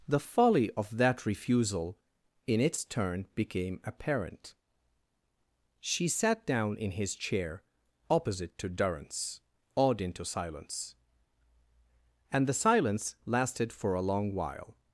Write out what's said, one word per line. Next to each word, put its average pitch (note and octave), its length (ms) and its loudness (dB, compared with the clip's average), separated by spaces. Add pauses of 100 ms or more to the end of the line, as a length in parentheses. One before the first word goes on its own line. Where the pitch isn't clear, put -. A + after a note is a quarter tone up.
The C#3+ 120 2
folly G#3 560 4
of G#2+ 220 -4
that B2 280 4
refusal G#2 720 0 (500)
in A2 120 2
its C#3+ 240 0
turn F#2+ 520 -2
became F#2+ 480 -2
apparent. - 720 -6 (1200)
She - 280 -2
sat A3 380 0
down G#2+ 320 0
in G2+ 140 -2
his G2 240 -4
chair F2 480 -4 (460)
opposite G2+ 500 0
to G2 120 -4
Durrance, F2+ 720 -4 (340)
awed C3 260 2
into F2 240 -6
silence. - 720 -8 (1400)
And C3+ 160 2
the C3+ 60 0
silence D#3+ 600 2 (100)
lasted A#2+ 480 -2
for G2 200 -2
a F#2 80 0
long G2 320 0
while. D#2+ 420 -6 (180)